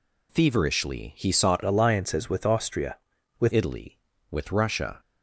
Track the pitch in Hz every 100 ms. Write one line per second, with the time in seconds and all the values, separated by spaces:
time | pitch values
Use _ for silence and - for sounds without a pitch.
0 | _ _ _ - 160 113 73 - 73 64
1 | 55 - 98 - 98 90 98 101 117 107
2 | - 78 - 92 - 113 - 87 69 -
3 | _ _ _ _ 117 - 82 58 - _
4 | _ _ _ 78 - 98 110 - 58 -
5 | _ _